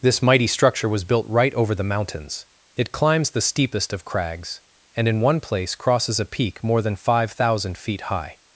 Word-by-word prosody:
This 130 0 +3
mighty 125 -2 +6
structure 125 -2 +3
was 105 -3 -2
built 115 +5 0
right 120 +5 +3
over 110 -2 0
the 100 - -4
mountains. 95 -7 -5 0.3
It 125 -3 -2
climbs 155 0 +2
the 115 - -3
steepest 110 -5 0
of 95 -5 -7
crags, 85 -1 -6 0.3
and 115 0 0
in 110 -1 +1
one 145 +7 +3
place 95 - -4
crosses 120 -3 +1
a 105 - -2
peak 100 -1 -5
more 115 0 +2
than 110 -2 -3
five 115 +2 +1
thousand 105 -6 -1
feet 105 -4 -6
high. - - -6
115 Hz, 195 wpm, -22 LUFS, 100-125 Hz, 0.3 s, mighty